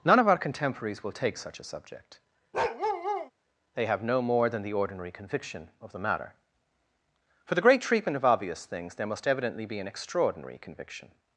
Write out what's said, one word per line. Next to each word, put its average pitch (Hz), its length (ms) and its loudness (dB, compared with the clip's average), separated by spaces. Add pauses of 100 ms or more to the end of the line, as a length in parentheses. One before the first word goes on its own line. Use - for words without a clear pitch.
None 180 140 10
of 240 100 6
our 190 100 8
contemporaries 123 640 -4
will 101 80 -4
take 110 260 -2
such - 220 -12
a - 40 -16
subject; - 580 -14 (1500)
they 117 140 0
have 101 160 0
no 123 180 2
more 120 260 2
than 113 140 -2
the 104 140 -4
ordinary 95 360 -2
conviction 98 600 -8 (100)
of 110 100 -16
the 107 60 -12
matter. 98 380 -4 (1120)
For 175 80 0
the 175 100 0
great 254 160 8
treatment 202 340 0
of 127 80 -2
obvious 101 440 2
things 87 260 -8
there 107 140 -6
must 107 200 -4
evidently 123 380 -2
be 104 140 -6
an 95 80 -6
extraordinary 82 720 -4
conviction. - 500 -14 (280)